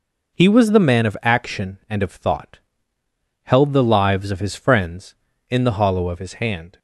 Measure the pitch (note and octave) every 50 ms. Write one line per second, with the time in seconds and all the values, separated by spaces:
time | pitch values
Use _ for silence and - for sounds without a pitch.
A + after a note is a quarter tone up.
0 | _ _ _ _ _ _ _ - E3+ G3 G#3 B3+ A#3+ G#3 G#3 A3 F#3 C#3 B2 A#2
1 | A2+ A2 G2 - - A#2 A#2+ A#2+ - - - - G2+ F#2+ G2 _ _ _ A2 G2+
2 | G2 F#2 - - _ G2+ D#2 - - _ - _ _ _ _ _ _ _ _ _
3 | _ _ _ _ _ _ _ _ _ - B2+ C3 D3 C#3+ C#3 C#3 B2 A2+ A2 G2+
4 | G2 G2 G2 F#2+ G2 G2 G2+ F2 G#2 G2 - - _ - C3 G#2+ F2+ E2 E2+ F2+
5 | - - _ _ _ _ _ _ _ _ B2 B2+ B2 B2 G2+ G2 G#2 G2 F#2+ F#2
6 | F2+ F2+ F2 F2 F#2+ F2+ - - A#2 A2+ G2+ E2 E2 F2+ _ _